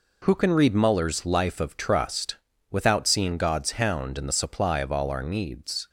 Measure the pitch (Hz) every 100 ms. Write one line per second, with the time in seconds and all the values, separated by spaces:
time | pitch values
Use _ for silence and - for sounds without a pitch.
0 | _ _ - 190 190 165 143 104 110 98
1 | 82 78 87 90 90 - 78 - - 95
2 | 62 - - - _ _ _ 98 113 104
3 | - - 92 85 85 78 71 - 113 80
4 | 65 67 69 - 82 - 95 76 67 71
5 | 69 67 69 104 85 62 - - -